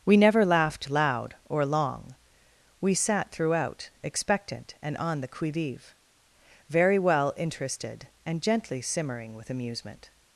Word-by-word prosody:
We 205 +2 +8
never 215 +1 +8
laughed 160 -5 +2
loud 140 -4 +1
or 150 -2 0
long. 140 -3 -2 0.6
We 190 +2 +2
sat 195 +2 +1
throughout 165 0 -2
expectant 200 -1 -2
and 150 -1 -6
on 165 -3 -3
the 130 - -7
qui 155 +4 -5
vive, 150 -6 -6 0.8
very 180 +5 +5
well 155 -7 +3
interested 135 -7 -6 0.2
and 165 0 -4
gently 220 - -1
simmering 120 -5 -4
with 110 +3 -17
amusement. 120 -3 -8
155 Hz, 135 wpm, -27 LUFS, 130-175 Hz, 0.8 s, We